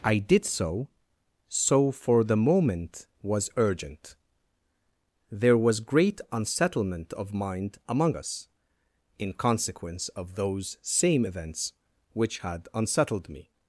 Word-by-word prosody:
I 110 Hz, -1 st, +4 dB
did 190 Hz, -, +4 dB
so 100 Hz, -, -2 dB, 0.7 s
so, 135 Hz, 0 st, +5 dB
for 120 Hz, -2 st, +3 dB
the 110 Hz, 0 st, +2 dB
moment 115 Hz, -, +2 dB, 0.2 s
was 100 Hz, 0 st, -1 dB
urgent; 85 Hz, -9 st, -2 dB, 1.1 s
there 120 Hz, +3 st, +5 dB
was 115 Hz, -1 st, +3 dB
great 160 Hz, -, +3 dB
unsettlement 110 Hz, -, -1 dB
of 100 Hz, -1 st, -8 dB
mind 100 Hz, 0 st, -5 dB
among 150 Hz, +5 st, +1 dB
us, -, -, -7 dB, 0.7 s
in 100 Hz, -3 st, -6 dB
consequence 110 Hz, -7 st, -2 dB
of 95 Hz, -1 st, -11 dB
those 95 Hz, -1 st, -4 dB
same 160 Hz, -9 st, +3 dB
events 80 Hz, -5 st, -5 dB, 0.4 s
which 110 Hz, 0 st, -2 dB
had 85 Hz, -2 st, -8 dB
unsettled 110 Hz, -, 0 dB
me. -, -, -17 dB
110 Hz, 120 wpm, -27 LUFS, 95-120 Hz, 1.1 s, so